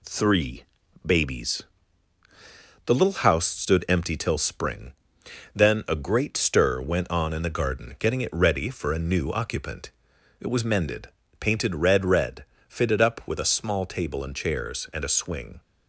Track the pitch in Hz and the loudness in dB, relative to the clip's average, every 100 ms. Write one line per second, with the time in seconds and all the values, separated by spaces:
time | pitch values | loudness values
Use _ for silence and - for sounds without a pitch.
0 | - - 107 98 67 62 _ _ _ - | -10 0 2 2 0 -8 _ _ _ -12
1 | - 87 71 62 57 - - _ _ _ | 0 2 2 -4 -6 -8 -10 _ _ _
2 | _ _ _ - - - - _ - 131 | _ _ _ -20 -20 -20 -20 _ 0 4
3 | 190 190 113 82 - - - 92 - 90 | 4 4 4 4 0 -6 2 2 4 0
4 | 80 78 - 76 - - 73 52 58 - | 0 -4 -2 -2 -2 -4 -6 -6 -14 -18
5 | _ _ - - - - 104 110 - 80 | _ _ -20 -20 -14 4 6 6 -2 -4
6 | 71 113 147 - - 101 71 64 67 87 | 0 0 0 -2 2 4 4 0 -2 -2
7 | 87 87 80 78 82 78 67 65 60 - | 0 -2 -2 -2 -4 -2 -4 -4 -10 -2
8 | 110 127 123 85 87 73 71 - 73 80 | -2 0 -4 4 4 4 -4 -4 -2 -2
9 | 82 90 71 110 113 - - 50 - _ | 2 0 0 -4 -4 -6 -8 -12 -16 _
10 | _ _ _ _ - 123 113 104 78 57 | _ _ _ _ -2 -2 2 0 0 -6
11 | - _ _ _ 110 110 113 80 87 98 | -14 _ _ _ -2 0 -2 2 4 4
12 | 95 90 62 - - _ _ - 120 104 | 4 2 2 -8 -20 _ _ -2 0 4
13 | 113 - - 78 - - 117 98 92 - | 2 0 -8 -4 -2 -2 -2 -2 -4 -4
14 | 80 69 67 67 78 69 57 65 - 80 | -4 -4 -6 -4 -4 -4 -6 -10 -10 -8
15 | 69 - - 76 53 - _ _ | -2 -2 -2 -8 -8 -18 _ _